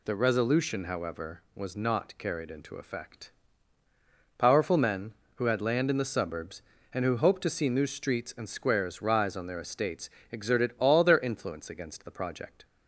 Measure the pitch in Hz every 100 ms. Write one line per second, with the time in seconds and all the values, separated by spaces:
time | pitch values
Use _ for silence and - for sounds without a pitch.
0 | - 101 127 123 117 156 - 104 87 90
1 | 85 80 80 85 _ - 98 104 117 107
2 | - - 104 85 80 78 76 - - 85
3 | 78 _ - _ _ _ _ _ _ _
4 | _ _ _ - 123 143 151 175 117 95
5 | 104 - _ - 120 107 107 123 135 135
6 | 135 127 90 82 85 - _ _ _ 131
7 | 127 120 160 180 165 - 143 127 139 -
8 | 143 120 - - 110 - 135 110 92 -
9 | 107 110 101 92 90 87 80 - 101 80
10 | - - _ 113 104 120 120 - 131 156
11 | 170 165 127 110 95 78 - 82 80 -
12 | - - 87 80 - _ - _